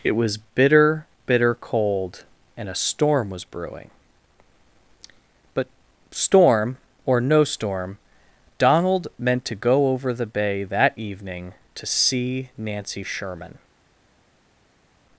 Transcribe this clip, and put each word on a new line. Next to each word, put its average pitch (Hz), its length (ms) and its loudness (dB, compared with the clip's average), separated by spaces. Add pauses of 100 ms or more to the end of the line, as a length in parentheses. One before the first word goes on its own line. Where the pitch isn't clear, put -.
It 110 120 0
was 110 240 -2 (160)
bitter, 151 500 4 (220)
bitter 120 320 2
cold, 98 640 -4 (340)
and 104 120 -8
a 90 60 -10
storm 147 540 -2
was 92 140 -10
brewing. - 460 -12 (1700)
But, 131 120 -2 (460)
storm, 127 640 4 (300)
or 127 160 2
no 151 220 4
storm, 95 520 -4 (640)
Donald 170 500 2 (100)
meant 123 280 0
to - 80 -6
go 127 340 2
over 131 240 -2
the 120 140 -4
bay 104 380 -2
that 101 320 0
evening 95 560 -10 (240)
to - 100 -12
see 127 680 -2
Nancy 104 480 -8
Sherman. 90 540 -12 (1600)